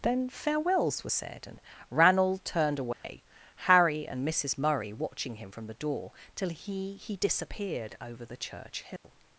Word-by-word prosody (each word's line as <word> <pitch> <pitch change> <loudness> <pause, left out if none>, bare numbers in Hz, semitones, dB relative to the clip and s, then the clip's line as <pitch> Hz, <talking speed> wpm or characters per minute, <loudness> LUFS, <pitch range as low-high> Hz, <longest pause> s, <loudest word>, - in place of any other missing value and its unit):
Then 255 +1 +1
farewells 305 +7 +1
were - - -4
said, - - -2
and - - -16 0.3
Ranald 185 +3 +6
turned 150 -4 +1
away, 120 - -7 0.3
Harry 170 -5 +6
and 130 - -5
Missus 145 -2 0
Murray 140 -7 0
watching 115 +1 -5
him 110 -3 -13
from 110 +3 -11
the 110 - -10
door 150 +4 -5 0.2
till 190 -3 -2
he 195 +3 -7
he 210 +1 -8
disappeared 195 - -2
over 120 0 -10
the 120 +1 -12
church - - -8
hill. - - -15
160 Hz, 160 wpm, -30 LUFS, 125-195 Hz, 0.3 s, Ranald